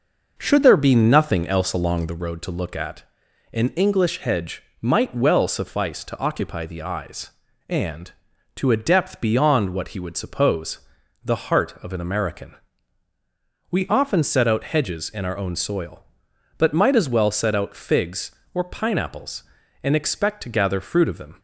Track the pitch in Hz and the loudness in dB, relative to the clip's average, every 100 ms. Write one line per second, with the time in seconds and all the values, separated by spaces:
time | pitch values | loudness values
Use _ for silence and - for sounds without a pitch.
0 | _ _ _ _ - 285 277 185 139 120 | _ _ _ _ 2 6 8 8 6 6
1 | 110 143 151 90 85 95 90 92 87 87 | 8 6 4 -2 2 0 0 0 0 0
2 | 82 85 85 85 - 85 87 80 78 - | -2 -4 -6 -6 -8 -6 -6 -6 -8 -10
3 | _ _ _ _ _ 113 123 156 202 190 | _ _ _ _ _ -2 -2 2 2 2
4 | 175 - 127 92 85 - _ _ 117 175 | 0 -2 -2 -2 -4 -14 _ _ 0 0
5 | 254 123 135 170 90 - 95 104 92 - | 0 0 2 4 0 -2 -4 -4 -4 -6
6 | - - 143 - - 85 82 82 82 85 | -12 -6 -6 -4 -6 -6 -8 -8 -8 -8
7 | 71 - - _ _ _ - 170 87 76 | -10 -16 -16 _ _ _ -6 -4 -2 -6
8 | 87 _ _ _ _ - 135 110 110 185 | -14 _ _ _ _ -2 2 2 4 2
9 | 180 - 110 117 151 131 95 90 - 98 | 2 -4 0 2 2 2 0 -4 -6 -8
10 | 87 - - - 139 82 80 - _ _ | -8 -8 -10 0 2 2 -6 -14 _ _
11 | _ _ 117 117 - 160 85 - 92 90 | _ _ -4 -4 0 0 0 -8 -8 -6
12 | 87 101 92 - - - _ _ _ _ | -4 -2 -2 -6 -18 -20 _ _ _ _
13 | _ _ _ _ _ _ _ 185 190 233 | _ _ _ _ _ _ _ -4 0 0
14 | 277 180 143 135 117 110 - 160 107 82 | 2 0 2 2 2 0 0 -2 -2 -6
15 | - 110 92 92 92 87 - 101 82 - | -8 -6 -4 -4 -4 -4 -4 -6 -6 -12
16 | _ _ _ _ _ _ 160 160 226 269 | _ _ _ _ _ _ 2 4 4 4
17 | 147 117 104 - 113 104 101 - - 139 | 2 2 2 0 -2 0 -4 -8 0 0
18 | 87 92 - _ _ 180 180 - 226 180 | 0 -8 -12 _ _ -6 -6 -4 -2 -2
19 | 78 76 - - _ _ _ _ 139 151 | -4 -8 -12 -14 _ _ _ _ -2 0
20 | 147 - 208 202 - 107 98 95 - 170 | -2 -2 -2 -4 -4 0 0 0 0 2
21 | 139 80 73 - | 2 0 -12 -14